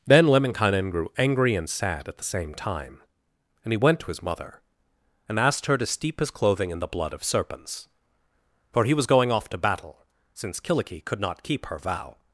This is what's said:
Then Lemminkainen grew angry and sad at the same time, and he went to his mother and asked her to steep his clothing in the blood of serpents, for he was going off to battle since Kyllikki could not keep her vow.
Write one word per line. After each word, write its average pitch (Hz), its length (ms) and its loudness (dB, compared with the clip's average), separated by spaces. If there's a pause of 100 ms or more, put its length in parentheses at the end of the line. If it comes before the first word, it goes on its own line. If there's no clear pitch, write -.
Then 151 180 10
Lemminkainen 110 640 4
grew 82 280 -4
angry 131 380 2
and 80 140 -4
sad 82 380 -4
at - 100 -12
the - 80 -12
same 80 300 -6
time, 73 460 -8 (640)
and 113 100 -2
he 110 40 0
went 151 220 4
to - 80 -12
his 85 140 -8
mother - 400 -8 (680)
and 110 100 -4
asked 131 280 0
her 143 120 2
to 117 80 -2
steep - 340 -6
his - 100 -2
clothing 98 400 0
in 85 100 -6
the 85 80 -4
blood 80 260 -4
of - 100 -12
serpents, - 640 -6 (840)
for 117 140 4
he 143 80 2
was 143 120 2
going 127 260 6
off 110 180 0
to 95 80 -6
battle 92 480 -4 (280)
since - 280 -8
Kyllikki 98 420 -2
could 104 160 -6
not 92 240 -4
keep - 220 -4
her 82 120 -8
vow. 90 380 -6 (180)